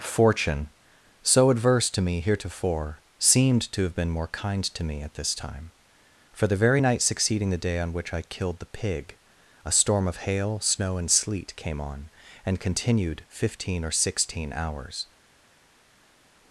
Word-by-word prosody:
Fortune, 85 -10 +2 0.5
so 130 +1 +7
adverse 125 -1 +3
to 100 - -1
me 90 -2 -1
heretofore, 85 -6 -3 0.2
seemed 125 -2 +7
to 100 - -1
have 90 -2 -4
been 85 -1 -2
more 80 0 -5
kind 100 -3 -5
to 90 -2 -4
me 75 -3 -6
at 75 +1 -13
this - - -1
time, 80 +4 -12 0.6
for 110 - 0
the 100 - +1
very 120 +7 +4
night 125 -4 +2
succeeding 105 -4 +2
the 90 - -1
day 85 +1 -3
on 85 -1 -4
which 85 -1 -7
I 85 - -4
killed 90 0 -7
the - - -14
pig, - - -7 0.5
a - - -8
storm 100 -3 +5
of 90 - -5
hail, 100 +2 -3
snow, 95 -2 +1
and 85 -2 -6
sleet, 100 -4 +3
came 75 -2 -7
on, 70 +1 -11 0.4
and 95 -1 -2
continued 95 -2 -1
fifteen 90 -3 -5
or 80 - -6
sixteen 75 -2 0
hours. 75 -4 -7
90 Hz, 165 wpm, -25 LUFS, 80-105 Hz, 0.6 s, so